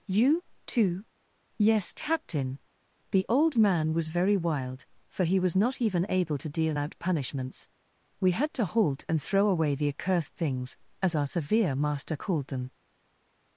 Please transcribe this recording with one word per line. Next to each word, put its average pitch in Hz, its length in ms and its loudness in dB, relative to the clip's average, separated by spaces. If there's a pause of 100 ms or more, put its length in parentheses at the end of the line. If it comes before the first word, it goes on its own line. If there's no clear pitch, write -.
"You, 254 340 2 (240)
too?" 190 400 0 (540)
"Yes, 208 340 2
captain." 139 640 -4 (540)
The 190 180 2
old 294 280 2
man 170 360 4
was 160 140 0
very 175 280 2
wild, 143 500 -2 (240)
for - 160 -2
he 185 140 2
was 175 160 0
not 214 260 0
even 185 280 0
able 180 300 0
to 151 100 -6
deal 156 300 0
out 147 220 -4
punishments. 135 680 -4 (520)
We 185 120 2
had 233 220 -2
to 220 120 0
halt 160 460 0
and 160 120 0
throw 202 280 2
away 156 260 2
the 143 120 0
"accursed 175 480 -2
things," 131 420 -4 (240)
as 175 140 0
our 143 120 0
severe 170 460 0
master 147 420 -2
called 151 340 -2
them. 127 240 -4 (840)